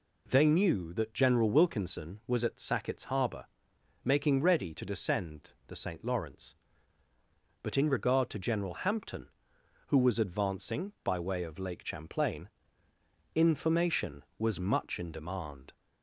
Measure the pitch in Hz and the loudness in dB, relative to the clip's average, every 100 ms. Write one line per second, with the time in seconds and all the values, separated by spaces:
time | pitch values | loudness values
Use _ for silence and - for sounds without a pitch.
0 | _ _ - 131 151 160 202 104 85 90 | _ _ 0 4 4 4 2 0 -2 -2
1 | 110 - 131 123 110 123 170 - 90 - | -2 2 4 6 4 4 4 2 -4 -6
2 | 78 101 - 123 113 - - 113 - - | -8 -10 -2 0 0 -4 -4 -2 -2 -8
3 | - 135 120 67 - _ _ _ _ _ | -4 0 0 -4 -14 _ _ _ _ _
4 | 120 139 151 135 160 170 92 78 98 98 | 0 2 2 2 4 2 0 -6 -6 -2
5 | - 131 85 76 - _ - 90 95 82 | 0 0 -2 -10 -16 _ -12 -8 -6 -6
6 | 117 123 78 - - _ _ _ _ _ | -2 -2 -4 -12 -20 _ _ _ _ _
7 | _ _ _ _ _ _ 113 135 151 123 | _ _ _ _ _ _ -2 0 2 2
8 | 127 135 127 101 107 107 98 82 185 220 | 2 2 0 -2 -2 0 -2 -2 -2 -4
9 | - 80 62 _ _ _ _ _ _ 139 | -6 -10 -10 _ _ _ _ _ _ 4
10 | 123 113 101 90 101 95 - 117 196 _ | 4 4 0 2 0 0 -4 -4 -6 _
11 | - 92 87 92 85 78 95 87 - 78 | -2 -2 -2 -2 -4 -6 -6 -6 -8 -8
12 | 80 - 139 78 80 _ _ _ _ _ | -8 -2 -2 -2 -10 _ _ _ _ _
13 | _ _ _ 160 165 147 160 165 175 - | _ _ _ 2 4 4 2 2 2 0
14 | 80 71 - _ 113 95 92 135 - - | -4 -8 -18 _ -2 0 0 0 -2 -6
15 | 87 76 80 92 78 69 67 _ _ _ | -6 -6 -6 -6 -6 -10 -16 _ _ _